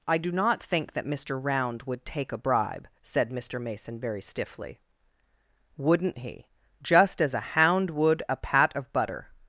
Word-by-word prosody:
"I 165 - +3
do 175 +2 -4
not 205 +7 +1
think 165 -4 -2
that - - -4
Mister 145 -1 -4
Round 130 -3 -2
would 125 -2 -7
take 140 -4 -6
a - - -5
bribe," - - -1
said 125 - -1
Mister 125 0 -5
Mason 115 0 -6
very 110 -5 -5
stiffly. - - -5 1.0
"Wouldn't 165 0 +1
he? 125 -1 -12 0.3
Just 190 -2 +6
as 145 -5 +2
a 110 -3 -5
hound 175 +4 +5
would 160 +1 +2
a 130 - 0
pat 145 +3 +4
of 135 -3 -7
butter. - - -3
140 Hz, 170 wpm, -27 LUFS, 125-165 Hz, 1.0 s, Just